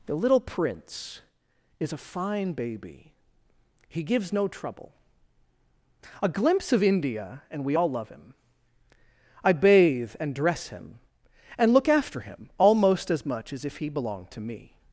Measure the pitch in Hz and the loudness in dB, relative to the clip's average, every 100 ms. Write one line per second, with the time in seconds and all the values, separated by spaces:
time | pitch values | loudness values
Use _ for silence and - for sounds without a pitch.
0 | - 151 240 262 254 - 156 85 - - | -6 -2 2 2 2 -2 -2 -4 -14 -16
1 | - - _ _ _ _ _ _ 156 156 | -16 -18 _ _ _ _ _ _ -8 -8
2 | - 185 196 208 190 139 120 110 90 69 | -10 -8 -4 -4 -4 -6 -6 -8 -12 -18
3 | - _ _ _ _ _ _ _ _ 170 | -20 _ _ _ _ _ _ _ _ -10
4 | 156 247 185 202 196 - 135 - - _ | -2 -2 0 -2 -2 -6 -12 -12 -20 _
5 | _ _ _ _ _ _ _ _ _ _ | _ _ _ _ _ _ _ _ _ _
6 | - - 196 170 262 381 - 220 196 196 | -20 -4 -4 0 0 0 0 2 2 2
7 | 143 107 92 131 _ 147 139 156 175 123 | -2 -6 -10 -16 _ -8 -2 0 0 -4
8 | 107 104 113 - _ _ _ _ _ _ | -8 -16 -20 -20 _ _ _ _ _ _
9 | _ _ _ - 190 160 196 196 170 127 | _ _ _ -2 0 4 8 8 6 2
10 | 117 - 151 131 160 160 - 95 92 104 | -6 -6 -6 0 -2 -2 -10 -14 -16 -20
11 | _ _ _ _ - - 226 254 262 302 | _ _ _ _ -18 0 4 6 6 2
12 | - 127 95 90 - - 196 220 196 185 | 0 -10 -12 -16 -18 4 6 8 4 4
13 | - 160 147 117 - 131 143 - 151 147 | 0 -2 -2 -6 -6 -8 -8 -6 -6 -4
14 | 117 98 92 - 107 107 107 _ _ | -6 -8 -12 -12 -10 -10 -16 _ _